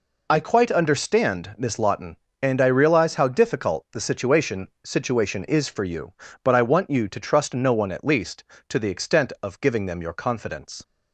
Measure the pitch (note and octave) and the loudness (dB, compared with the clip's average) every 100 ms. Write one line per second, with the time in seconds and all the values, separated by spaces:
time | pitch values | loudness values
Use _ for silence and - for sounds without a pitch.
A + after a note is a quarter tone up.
0 | _ _ _ D#3 - A#3 A#3+ E3+ D#3 C#3+ | _ _ _ 0 4 2 4 2 2 0
1 | - A3 E3+ F2+ F2+ G#2 A#2+ - G#2+ F#2 | 2 2 2 -2 -8 -8 -6 0 0 -2
2 | F2 F2 _ _ C3+ C3 C3 C3 D3+ E3 | -8 -16 _ _ -2 2 4 4 4 4
3 | E3 - C3+ B2+ A3+ C#3 G#2 D#2+ _ A2+ | 2 2 0 4 2 2 -2 -4 _ -8
4 | - C3+ B2 D#3 - G2 F#2+ _ - D#3+ | -6 -4 2 2 2 -8 -10 _ -6 -4
5 | C3 A#2+ G2+ G2+ - D#3 C#3 - F#2+ E2+ | 0 0 0 -4 -2 -2 -2 -6 -4 -6
6 | - _ - - C3 B2 A#2 E3 F#3+ C#3 | -10 _ -20 -2 2 4 4 2 2 -2
7 | G#2 A#2 - D3+ - B2+ C3 A2+ G2+ E2+ | -2 -8 0 0 0 -2 0 0 -2 -2
8 | C3+ C#3 F2 - _ - _ C#3 G#2 F2+ | -2 -2 -2 -14 _ -20 _ -4 -2 -6
9 | - E3 C#3 - G2+ - G#2+ G#2+ F#2+ F2 | 0 0 0 -6 -10 -2 -2 0 -4 -6
10 | E2 - B2 A2+ - D2+ - - - _ | -8 -6 -6 -6 -8 -12 -12 -20 -20 _
11 | _ | _